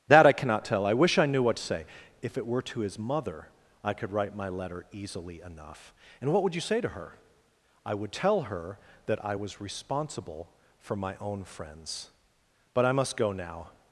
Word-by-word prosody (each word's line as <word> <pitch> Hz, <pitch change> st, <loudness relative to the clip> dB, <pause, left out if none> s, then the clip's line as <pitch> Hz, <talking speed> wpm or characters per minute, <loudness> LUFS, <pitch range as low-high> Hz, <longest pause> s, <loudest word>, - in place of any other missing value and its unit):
"That 155 Hz, +2 st, +13 dB
I 145 Hz, -, +12 dB
cannot 110 Hz, -8 st, 0 dB
tell. 100 Hz, -, +1 dB
I 100 Hz, -, +4 dB
wish 175 Hz, +1 st, +6 dB
I -, -, +8 dB
knew 135 Hz, -3 st, +3 dB
what 115 Hz, -2 st, +3 dB
to -, -, -5 dB
say. -, -, -4 dB, 0.4 s
If -, -, -6 dB
it -, -, -3 dB
were 125 Hz, +2 st, 0 dB
to 120 Hz, -, -7 dB
his 100 Hz, -5 st, -4 dB
mother 140 Hz, +9 st, -4 dB, 0.3 s
I -, -, -1 dB
could -, -, -8 dB
write 105 Hz, -1 st, -1 dB
my 100 Hz, -1 st, -5 dB
letter 90 Hz, -1 st, -7 dB
easily 100 Hz, -5 st, -10 dB
enough." 75 Hz, -4 st, -17 dB, 0.3 s
"And 140 Hz, +5 st, 0 dB
what 205 Hz, -1 st, +4 dB
would 195 Hz, -3 st, +1 dB
you 170 Hz, -, -2 dB
say 220 Hz, +7 st, +1 dB
to -, -, -2 dB
her?" -, -, -13 dB, 0.7 s
"I 105 Hz, -, -2 dB
would 105 Hz, 0 st, -6 dB
tell 195 Hz, -, +3 dB
her 85 Hz, -, -8 dB, 0.3 s
that 110 Hz, -1 st, -1 dB
I 100 Hz, 0 st, -2 dB
was 100 Hz, 0 st, -7 dB
responsible 140 Hz, +9 st, -6 dB, 0.3 s
for -, -, -5 dB
my 95 Hz, -1 st, -5 dB
own 100 Hz, -2 st, -6 dB
friends. 80 Hz, -3 st, -10 dB, 0.6 s
But 125 Hz, 0 st, +5 dB
I 125 Hz, -, +5 dB
must 130 Hz, -1 st, +1 dB
go 105 Hz, -, +2 dB
now. 85 Hz, -3 st, -10 dB
105 Hz, 205 wpm, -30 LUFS, 95-135 Hz, 0.7 s, That